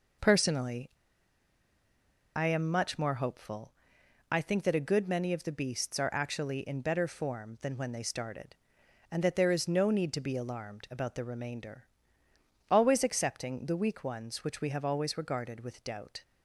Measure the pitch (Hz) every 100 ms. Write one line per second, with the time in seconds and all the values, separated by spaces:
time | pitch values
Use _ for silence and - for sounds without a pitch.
0 | _ _ - 202 - 147 123 120 139 _
1 | _ _ _ _ _ _ _ _ _ _
2 | _ _ _ 151 165 160 160 175 175 -
3 | 151 127 127 - - 107 113 _ _ _
4 | _ _ _ 165 - 202 185 160 139 202
5 | 185 175 180 170 - 147 131 120 - -
6 | 139 143 143 - 143 135 - 139 143 165
7 | 175 - 147 117 107 113 139 127 127 117
8 | 113 - 113 101 - - _ _ _ _
9 | _ 170 180 185 180 175 175 175 202 214
10 | 170 147 135 127 120 120 104 104 - 127
11 | 123 - 120 120 120 120 107 113 _ _
12 | _ _ _ _ _ _ _ 202 233 269
13 | 247 - 143 - 127 127 147 170 220 -
14 | 135 117 113 - 151 - 147 143 143 143
15 | 151 - 156 127 120 117 120 - - 107
16 | - - _ _